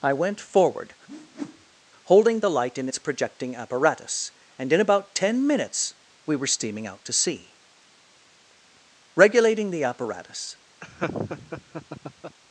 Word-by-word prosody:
I 140 -1 +3
went 180 +8 -2
forward, 190 -3 +1 1.1
holding 220 +5 +6
the 205 -2 +1
light 125 -4 -2
in 130 -1 -5
its 130 - -4
projecting 130 -2 -5
apparatus, 125 +1 -1 0.3
and 130 +2 -6
in 160 - +6
about 200 -2 +1
ten 230 +9 +1
minutes 285 -3 -1 0.3
we 150 -1 0
were 135 0 -6
steaming 110 -5 -1
out 95 -1 -15
to - - -10
sea. - - 0 1.6
Regulating 215 +1 +6
the 165 -4 -4
apparatus 125 -1 -6
170 Hz, 115 wpm, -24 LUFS, 130-205 Hz, 1.6 s, holding